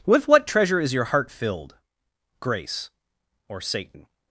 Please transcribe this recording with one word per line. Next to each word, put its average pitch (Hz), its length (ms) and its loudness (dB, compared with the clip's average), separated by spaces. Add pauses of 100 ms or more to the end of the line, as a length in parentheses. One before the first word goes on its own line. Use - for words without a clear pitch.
With 277 220 4
what 294 200 4
treasure 190 320 2
is 139 140 -2
your 123 120 0
heart 139 260 -2
filled? 90 460 -8 (640)
grace, - 500 -6 (600)
or 95 120 -12
Satan? 87 440 -8 (260)